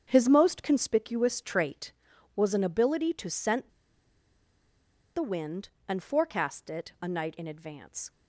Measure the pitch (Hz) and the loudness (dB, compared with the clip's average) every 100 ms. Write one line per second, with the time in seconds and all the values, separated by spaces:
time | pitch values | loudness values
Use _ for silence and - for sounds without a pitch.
0 | - 254 240 285 339 - - 285 - 220 | 6 4 8 6 6 2 0 0 2 -2
1 | - 233 240 - - 190 151 - - _ | -2 -2 -2 -2 -2 -2 -2 -6 -18 _
2 | _ _ _ - 208 202 185 170 247 311 | _ _ _ -2 0 2 0 2 2 2
3 | 320 330 - - 220 240 - _ _ _ | -2 -4 -8 -6 -2 -4 -6 _ _ _
4 | _ _ _ _ _ _ _ _ _ _ | _ _ _ _ _ _ _ _ _ _
5 | _ - 277 175 151 175 - _ - 190 | _ -6 -4 -4 -4 -8 -10 _ -6 -6
6 | - 285 320 196 143 - - 160 - _ | 0 0 0 -2 -4 -6 -10 -10 -10 _
7 | 175 175 160 - 165 156 165 147 92 - | -6 -4 -6 -8 -12 -12 -14 -16 -16 -16
8 | - _ | -16 _